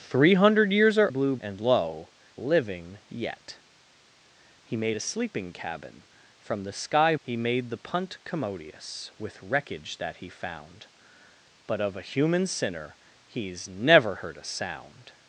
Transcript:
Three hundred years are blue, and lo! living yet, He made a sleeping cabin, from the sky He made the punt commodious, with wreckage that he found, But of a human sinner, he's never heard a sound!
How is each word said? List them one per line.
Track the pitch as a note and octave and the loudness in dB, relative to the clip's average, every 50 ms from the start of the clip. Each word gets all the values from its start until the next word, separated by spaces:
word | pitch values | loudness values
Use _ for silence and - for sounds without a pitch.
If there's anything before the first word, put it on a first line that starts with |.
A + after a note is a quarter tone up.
Three | - - - B2+ C#3+ F3 G3 | -8 0 4 6 6 8 8
hundred | F3+ G3 G#3+ G#3+ G#3+ G#3+ G3 G3 | 8 6 6 6 6 4 4 4
years | G#3 G#3+ A3 G3+ | 6 6 6 6
are | G#3+ G#3 | 4 2
blue, | - B2+ C3+ C#3 C#3 C3+ A#2+ | 4 2 0 0 0 0 -2
and | G#2+ G#2 G2 F#2+ | -4 -10 -8 -2
lo! | G#2+ B2 B2+ G#2+ E2+ E2 D#2+ D#2 E2 - _ _ _ - _ | 2 4 4 4 2 -2 -6 -8 -12 -14 _ _ _ -20 _
living | - G#2 C3+ E3 E3+ B2 G#2 F#2 F2 E2+ F2 G2 G#2 _ _ | -10 -2 2 2 2 2 0 -8 -10 -10 -14 -18 -18 _ _
yet, | - A#2+ A2+ D#2+ - _ _ - - - _ _ _ _ _ _ _ _ _ _ _ _ _ _ _ _ _ _ _ _ _ | -10 -6 -6 -6 -8 _ _ -20 -20 -20 _ _ _ _ _ _ _ _ _ _ _ _ _ _ _ _ _ _ _ _ _
He | - B2 | -6 -4
made | A2 A2 A2+ A2 | -2 -2 -2 -2
a | G#2+ | -4
sleeping | - - - A3 B3 A3 - A2+ F#2+ F2+ | -6 -6 -6 -6 -6 -4 -6 -8 -8 -8
cabin, | F2 - - F2 E2 D2+ B1+ C2+ - - - _ _ - - _ _ _ | -12 -10 -10 -10 -10 -10 -12 -16 -18 -20 -20 _ _ -20 -20 _ _ _
from | _ - A#2 G#2 F#2+ | _ -6 -6 -6 -6
the | G2 | -8
sky | G2 - - - - D3+ D#3 E3 D#3+ C#3+ | -8 -10 -8 0 2 4 4 4 2 0
He | _ - A#2+ | _ -6 -4
made | A#2 A#2 A#2 A#2+ B2+ B2 A#2+ | -2 0 0 0 0 -2 -4
the | A#2 | -10
punt | G#2+ - - - F3+ F#3 F3+ - - _ | -10 -8 -4 -4 -4 -4 -4 -10 -16 _
commodious, | - - D#3+ B2+ G#2 G2 F2 D#2 D2+ - - - - - - - - - | -8 -6 -4 -4 -4 -6 -8 -10 -14 -16 -16 -16 -14 -14 -14 -14 -16 -12
with | - G#2+ G2 - - | -12 -12 -12 -12 -14
wreckage | F#2+ F#2+ A#2+ C#3+ - - F#2+ D#2 D2+ D2+ - | -6 -2 -2 -2 -2 -4 -10 -10 -10 -12 -10
that | - F2+ E2 D#2+ | -8 -8 -8 -8
he | - F#2+ F2 | -10 -14 -16
found, | - - - F2+ E2+ D#2 D2 D#2+ F2 G#2 - - _ _ _ - - - - - - _ _ _ _ _ _ | -12 -10 -10 -8 -8 -10 -14 -18 -20 -20 -20 -20 _ _ _ -20 -20 -20 -20 -20 -20 _ _ _ _ _ _
But | - A2+ G2+ | -6 -2 -2
of | G#2 G2+ F#2 | -2 -2 -4
a | G2 | -6
human | F2+ - - C#3 D3 D#3+ E3+ F3+ F#3+ | -12 -4 0 2 2 4 4 2 0
sinner, | F3+ - - C#3 G#2+ F2 E2 D2+ D2+ - _ _ - - _ _ | -2 -2 -4 -4 -4 -4 -8 -12 -14 -18 _ _ -20 -20 _ _
he's | _ - B2 G#2 F#2 F2+ F2 - | _ -8 -8 -6 -6 -8 -10 -12
never | G2+ F#2 F#2+ A2+ D3 E3+ D#3 A#2+ G#2 F2+ | -14 -8 -2 6 8 8 8 8 6 -4
heard | - - F2 D2+ | -6 -8 -12 -12
a | D2+ - | -12 -14
sound! | - - - G#2 F#2 D#2+ C2 B1+ - - - B2+ - - _ _ | -12 -8 -6 -6 -6 -6 -10 -12 -18 -20 -20 -20 -20 -20 _ _